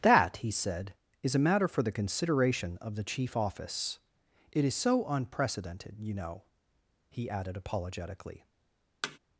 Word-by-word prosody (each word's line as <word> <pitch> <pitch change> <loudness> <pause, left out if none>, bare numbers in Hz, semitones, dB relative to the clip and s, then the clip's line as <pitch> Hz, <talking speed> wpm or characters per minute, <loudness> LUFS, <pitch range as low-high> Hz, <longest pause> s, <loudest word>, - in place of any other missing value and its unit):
"That," - - +9
he 115 - -3
said, 100 -2 -2 0.3
"is 135 0 +1
a - - +6
matter 185 +6 +6
for 145 -5 +1
the 110 - 0
consideration 125 - +2
of 110 +2 -8
the 110 - -3
Chief 125 +2 -3
Office." 105 -5 -2 0.5
"It 150 -2 +3
is 135 - +2
so 245 -2 +4
unprecedented, 115 -9 -3
you 110 0 -5
know," 95 -1 -8 0.6
he 120 0 -6
added 95 -2 -5
apologetically. 90 -3 -7
110 Hz, 140 wpm, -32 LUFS, 95-135 Hz, 0.6 s, That